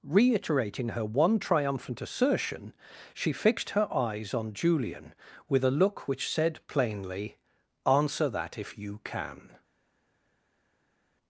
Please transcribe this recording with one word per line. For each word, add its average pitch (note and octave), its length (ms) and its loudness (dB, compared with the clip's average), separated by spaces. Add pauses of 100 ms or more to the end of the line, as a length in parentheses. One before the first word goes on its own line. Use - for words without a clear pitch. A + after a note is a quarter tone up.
Reiterating D3 840 2
her A2 160 -2
one D3+ 320 2
triumphant C#3 640 0
assertion, - 720 -2 (400)
she - 180 -2
fixed - 400 0
her G#3 220 0
eyes A2 400 0
on A2 200 -2
Julian A#2 600 -2 (340)
with C3 160 4
a C3 80 4
look F3+ 380 2
which - 240 -4
said D#3 380 0
plainly: G2+ 680 -2 (520)
Answer C#3+ 420 4
that F2+ 300 -4
if - 180 -10
you G2+ 260 -8
can. D2 540 -8 (1700)